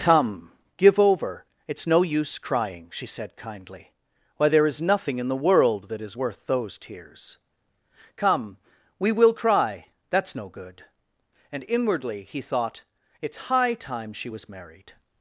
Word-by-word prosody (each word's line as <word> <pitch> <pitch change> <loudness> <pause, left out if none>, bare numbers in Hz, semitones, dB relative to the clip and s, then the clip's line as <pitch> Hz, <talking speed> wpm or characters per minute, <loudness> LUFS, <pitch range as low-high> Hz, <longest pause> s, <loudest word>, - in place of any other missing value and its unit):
"Come, 105 - +2 0.3
give 200 +2 +7
over; 200 -4 +2 0.2
it's 150 - +5
no 165 +1 +4
use 150 -4 +4
crying," 85 -5 -4
she - - -4
said - - +1
kindly. 105 -5 -15 0.5
"Why, 150 0 +3
there 155 0 +5
is 150 0 +3
nothing 170 -8 0
in 125 - -4
the 130 - -2
world 135 - +2
that 110 -1 -8
is 110 +1 -6
worth 125 -5 -6
those 120 -8 -2
tears. - - -8 0.8
Come, 100 -3 -1 0.4
we 200 +4 0
will 230 +1 +5
cry; 200 - 0 0.2
that's - - +2
no - - -10
good...." 90 0 -17 0.7
And 140 -2 -9
inwardly 205 - -2
he 140 +8 -9
thought: 120 -4 -5 0.4
"It's - - -7
high 250 -2 +3
time 115 - -9
she 120 - -5
was 110 -3 -5
married...." 95 -2 -19
130 Hz, 155 wpm, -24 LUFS, -, 0.8 s, give